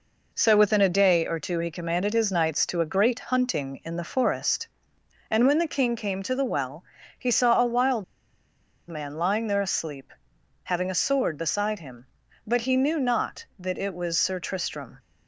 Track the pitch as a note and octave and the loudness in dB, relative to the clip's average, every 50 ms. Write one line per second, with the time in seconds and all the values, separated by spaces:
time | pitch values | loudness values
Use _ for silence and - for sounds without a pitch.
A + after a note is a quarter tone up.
0 | _ _ _ _ _ _ _ - - A3+ G#3+ G#3 G#3 G3 G#3+ G3+ G3+ F#3 E3+ G3 | _ _ _ _ _ _ _ 0 4 4 6 6 6 6 6 4 4 4 4 4
1 | G3 F#3+ F3+ E3+ E3 - - D3+ - - F3 E3+ E3+ E3 - F3+ E3 E3+ E3+ F3+ | 4 6 4 4 2 0 -2 -4 -2 -2 -2 -2 -2 -2 -4 -4 -4 -2 -2 0
2 | F3+ G#3 G#3 A#3 A3 G3 F#3+ E3+ D#3+ D#3+ D3 - - - - E3+ E3 D#3 - F#3+ | 0 2 0 0 0 2 2 2 2 2 0 -2 -4 -2 0 -2 -2 0 2 2
3 | G#3 B3+ - - - - B3+ B3+ B3+ B3 - D3+ C#3 - C#3 - _ E3 E3+ E3+ | 2 2 2 -2 -4 -2 0 0 0 0 -2 -4 -4 -4 -8 -8 _ -6 -6 -6
4 | E3 - - C4 B3+ G3+ C3+ C3 - - - - - _ _ _ _ _ _ _ | -6 -2 0 0 2 2 0 0 -2 -4 -4 -4 -6 _ _ _ _ _ _ _
5 | _ _ _ _ _ _ - A3 A#3+ C4+ D4 D#4+ E4+ D#4+ - - B3+ A#3+ A#3+ A3 | _ _ _ _ _ _ 2 4 4 4 4 2 0 0 0 0 0 0 0 -4
6 | - G3+ F#3+ F#3+ F#3+ - B3+ B3 C#4 A#3 F3+ C#3+ C3 B2+ C#3 E3+ _ _ _ - | -4 -4 -4 -4 -4 -4 -2 -2 0 0 0 0 -2 -2 -6 -14 _ _ _ -20
7 | - - - _ - B3 A#3 - B3+ A#3+ A#3 G3 B3 A#3+ A#3 A#3+ B3+ C4+ B3+ A3 | -20 -20 -20 _ -4 -2 0 2 2 4 4 4 2 2 2 2 2 2 0 0
8 | F#3+ _ _ _ _ _ _ _ _ _ _ _ _ _ _ _ _ - E3+ D3+ | -4 _ _ _ _ _ _ _ _ _ _ _ _ _ _ _ _ -10 -8 -6
9 | D3 C#3+ D3 D#3 E3+ F#3+ G3+ A3 A3+ A3 G3+ G3+ G3+ F3+ - - - D#3 D3 C3+ | -6 -6 -4 0 0 2 2 0 0 0 0 0 0 0 -4 -4 -4 -6 -6 -8
10 | - _ - _ _ _ _ _ _ _ _ _ _ - F#3 E3+ F3+ F#3 F#3 - | -10 _ -20 _ _ _ _ _ _ _ _ _ _ -4 -2 -2 -2 -2 -2 -4
11 | - - C#4 C#4 A#3 F3 D3+ C#3 E3 D#3 - G3+ G#3 G#3+ G#3+ F3+ E3 C3+ B2 A#2+ | 0 0 0 2 2 0 -2 -2 -4 -4 -2 -2 -2 -2 -4 -6 -8 -12 -12 -14
12 | B2+ _ _ _ _ _ _ _ _ G#3 A#3 A#3+ B3 C4 B3+ C4 C4 D4 E4 D#4 | -18 _ _ _ _ _ _ _ _ -2 -2 0 2 2 2 2 2 2 2 0
13 | C4 A#3+ A#3+ F#3+ C3+ - - - - _ _ - F3 F#3 F3+ - F#3+ G3 E3+ F3 | 0 2 2 0 0 -4 -6 -14 -18 _ _ -8 -6 -6 -4 -2 -4 -4 -4 -4
14 | F3 E3+ E3 - - - F#3+ F3+ - - F#3+ F3+ - - - D3+ C#3 - C3 - | -4 -2 -2 -2 -2 -2 -4 -4 -4 -6 -6 -4 -4 -6 -6 -8 -10 -10 -14 -20
15 | _ _ _ _ _ | _ _ _ _ _